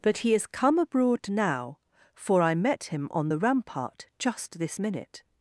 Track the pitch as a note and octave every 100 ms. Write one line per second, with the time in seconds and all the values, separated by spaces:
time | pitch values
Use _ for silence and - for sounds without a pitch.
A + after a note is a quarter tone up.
0 | G#3+ G#3 A#3 G#3+ - - C4 D#4+ E4 C4
1 | B3 A#3+ - G3+ G3 C3 B2 C#3 _ _
2 | _ - - F#3 E3 E3 A3+ - - D3+
3 | C#3+ D#3+ D3+ D#3 A3 C4+ - C#3 B2 -
4 | - _ B3+ - - E3 E3 - G#3 D#3+
5 | - - _ _